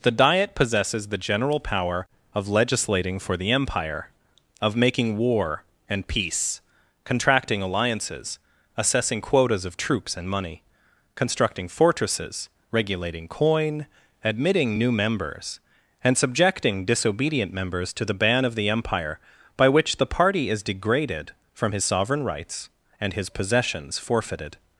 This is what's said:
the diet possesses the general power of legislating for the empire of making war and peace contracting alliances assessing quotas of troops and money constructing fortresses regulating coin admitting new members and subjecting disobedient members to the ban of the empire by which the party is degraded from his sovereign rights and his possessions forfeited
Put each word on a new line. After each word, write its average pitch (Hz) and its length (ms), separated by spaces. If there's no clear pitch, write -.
the 123 100
diet 156 440
possesses 107 540
the 104 80
general 120 420
power 90 480
of 101 160
legislating 98 680
for 92 180
the 92 140
empire 85 580
of 107 160
making 120 400
war 104 480
and 98 200
peace - 540
contracting 123 580
alliances 98 800
assessing 113 460
quotas 117 420
of 92 140
troops - 400
and 87 100
money 92 360
constructing 117 540
fortresses - 840
regulating 90 560
coin 156 580
admitting 120 560
new 120 120
members 107 680
and 127 140
subjecting 123 680
disobedient 117 680
members 90 400
to - 140
the 104 80
ban 117 320
of 117 100
the 104 140
empire 90 500
by 131 100
which 151 300
the 127 80
party 175 420
is 104 160
degraded 104 680
from 104 220
his 101 120
sovereign 107 420
rights 80 440
and 98 140
his 98 160
possessions 95 680
forfeited 92 600